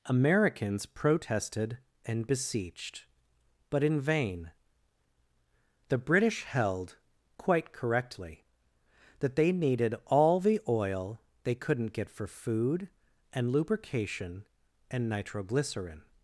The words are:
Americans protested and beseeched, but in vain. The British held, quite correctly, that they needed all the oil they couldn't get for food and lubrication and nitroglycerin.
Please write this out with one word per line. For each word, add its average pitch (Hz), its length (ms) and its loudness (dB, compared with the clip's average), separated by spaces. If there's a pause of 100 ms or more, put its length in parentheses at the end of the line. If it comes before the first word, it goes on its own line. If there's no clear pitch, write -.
Americans 131 760 2
protested 117 920 0 (280)
and 113 200 -2
beseeched, 120 800 -6 (640)
but 139 140 2
in 151 180 2
vain. 107 500 -2 (1400)
The 131 100 2
British 196 440 2
held, 95 520 -2 (420)
quite 170 340 0
correctly, 117 720 -4 (760)
that 131 160 -2
they 160 160 4
needed 123 440 2 (100)
all 160 340 6
the 214 280 2
oil 101 520 -2 (240)
they 123 100 -2
couldn't 120 380 -2
get - 180 -6
for 101 180 -10
food 127 600 -2 (460)
and 123 180 -2
lubrication 110 920 -4 (440)
and 120 200 -2
nitroglycerin. 101 960 -4 (200)